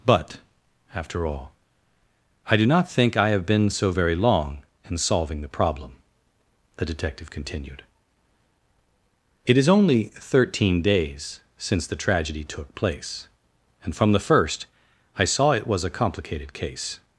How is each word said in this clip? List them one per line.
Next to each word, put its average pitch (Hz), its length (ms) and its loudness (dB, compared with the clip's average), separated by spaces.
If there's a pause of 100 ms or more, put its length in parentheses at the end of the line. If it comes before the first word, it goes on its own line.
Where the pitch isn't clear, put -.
"But, 104 340 2 (560)
after 85 300 -6
all, 69 280 -6 (920)
I 113 100 4
do 107 80 4
not 170 260 2
think 120 280 2
I 104 120 2
have 98 160 0
been 107 240 2
so 95 220 0
very 85 240 0
long 80 480 0 (260)
in 85 80 -4
solving 78 440 -2
the 71 60 -10
problem," 71 500 -4 (800)
the 87 80 -4
detective 80 440 -8
continued. 71 540 -12 (1600)
"It 127 120 6
is 135 100 4
only 175 380 6 (100)
thirteen 101 680 2
days 80 600 -2 (160)
since 87 280 -2
the 92 100 -6
tragedy 78 480 -2
took - 320 -12
place, - 520 -6 (560)
and 82 120 -6
from 107 160 4
the 101 80 4
first 101 460 0 (520)
I 98 80 4
saw 143 260 0
it 110 160 -2
was 98 160 0
a 90 60 -4
complicated 82 640 -6
case. - 460 -10 (180)